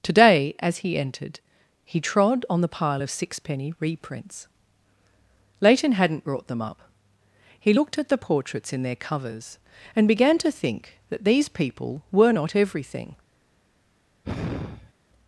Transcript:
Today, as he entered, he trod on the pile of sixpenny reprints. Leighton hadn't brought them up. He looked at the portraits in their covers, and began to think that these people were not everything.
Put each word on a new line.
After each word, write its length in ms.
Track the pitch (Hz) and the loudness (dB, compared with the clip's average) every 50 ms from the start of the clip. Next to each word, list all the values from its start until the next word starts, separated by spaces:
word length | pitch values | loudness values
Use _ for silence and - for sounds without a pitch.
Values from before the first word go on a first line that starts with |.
| - | -4
Today, 520 | - 160 208 226 226 190 147 139 151 - - | 2 6 8 8 8 8 4 2 -2 -6 -4
as 180 | - 175 170 | -4 -4 -4
he 200 | - - 185 160 | -2 -4 -4 -4
entered, 420 | 156 139 135 123 - 147 - - - _ _ _ _ _ _ _ _ _ | -2 -4 -6 -8 -10 -14 -14 -14 -18 _ _ _ _ _ _ _ _ _
he 140 | _ - 165 | _ -6 -4
trod 460 | - - - 208 202 214 254 247 - - | -4 0 2 4 4 4 2 0 -2 -2
on 120 | 180 170 | 0 0
the 60 | 175 | 0
pile 340 | 160 - - 170 147 139 139 | 0 -2 -2 -2 -2 -2 -2
of 80 | 139 135 | -4 -6
sixpenny 640 | - - - - - - _ - 143 135 135 151 165 _ | -6 -8 -8 -8 -8 -12 _ -6 -6 -6 -6 -8 -6 _
reprints. 680 | 160 156 165 - - - 139 120 - - - - - _ _ _ _ _ _ _ _ _ _ _ _ _ _ _ _ _ _ _ _ _ _ _ | -4 -4 -4 -6 -12 -14 -14 -14 -14 -16 -18 -20 -20 _ _ _ _ _ _ _ _ _ _ _ _ _ _ _ _ _ _ _ _ _ _ _
Leighton 320 | - 214 262 262 - 294 | 6 6 6 6 4 0
hadn't 320 | 233 190 185 165 160 131 _ | 2 2 2 0 0 -4 _
brought 220 | 156 139 120 - | -6 -6 -6 -6
them 160 | - 127 117 | -8 -6 -6
up. 180 | 110 110 - _ _ _ _ _ _ _ _ _ _ _ _ _ _ _ _ _ | -6 -8 -10 _ _ _ _ _ _ _ _ _ _ _ _ _ _ _ _ _
He 160 | _ 208 | _ 2
looked 260 | 208 269 302 - - | 4 4 2 0 -4
at 120 | - 294 - | -6 -2 -2
the 80 | 285 | -2
portraits 560 | 240 - - 170 143 131 - - 113 - - 147 | -2 0 -2 -2 -2 -2 -4 -10 -10 -8 -8 -6
in 100 | 131 127 | -6 -4
their 120 | 127 123 | -6 -6
covers, 640 | _ - - 156 143 131 117 113 113 117 - - _ _ _ _ - - - - | _ -6 -6 -6 -6 -6 -10 -12 -12 -16 -18 -20 _ _ _ _ -20 -20 -4 2
and 120 | 226 214 | 2 4
began 300 | 214 226 214 247 285 320 339 | 4 4 4 4 4 4 2
to 120 | - 320 | 0 -2
think 480 | - - - 131 107 - - - _ _ _ _ | -2 -2 -4 -4 -4 -6 -12 -18 _ _ _ _
that 160 | - - 202 | -10 -2 0
these 240 | 202 240 277 294 - | 2 2 2 0 -2
people 540 | _ - 156 123 - - 127 120 123 147 _ _ | _ -4 -4 -4 -4 -8 -10 -10 -10 -10 _ _
were 220 | - 196 220 240 | 4 4 6 6
not 240 | 226 160 147 160 - | 4 2 -2 0 0
everything. 600 | 202 202 196 - 156 131 - - - - - 143 _ _ _ _ _ _ _ _ _ _ _ _ _ _ _ _ _ _ _ _ _ _ - - - - - - - - - - - - - _ _ _ _ _ _ _ | 0 0 0 -2 -10 -10 -10 -12 -12 -12 -14 -18 _ _ _ _ _ _ _ _ _ _ _ _ _ _ _ _ _ _ _ _ _ _ -10 -8 -6 -6 -6 -6 -8 -10 -12 -12 -18 -20 -20 _ _ _ _ _ _ _